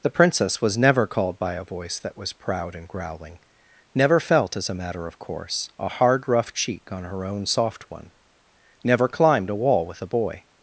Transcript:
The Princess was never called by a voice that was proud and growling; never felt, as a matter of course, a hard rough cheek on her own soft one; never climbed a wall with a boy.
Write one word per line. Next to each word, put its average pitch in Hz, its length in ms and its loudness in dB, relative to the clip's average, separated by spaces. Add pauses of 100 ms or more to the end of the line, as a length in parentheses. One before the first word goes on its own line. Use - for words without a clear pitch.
The 143 60 2
Princess 143 520 2
was 107 180 0
never 127 260 6
called 92 320 -2
by 90 160 -4
a 87 100 -6
voice 87 360 -10
that - 180 -10
was 101 160 -10
proud 87 400 -6
and 82 140 -14
growling; 82 520 -10 (540)
never 143 260 4
felt, 147 380 2
as 98 120 -6
a 98 40 -6
matter 90 340 -6
of 82 140 -12
course, - 580 -10
a - 120 -6
hard 127 380 2
rough 117 260 0
cheek - 380 -8
on 92 120 -8
her 92 220 -8
own 101 200 -6
soft - 460 -4
one; 85 220 -18 (720)
never 120 260 4
climbed 135 400 4
a 104 60 -2
wall 107 300 2
with 87 160 -12
a 98 60 -8
boy. 107 380 -4 (180)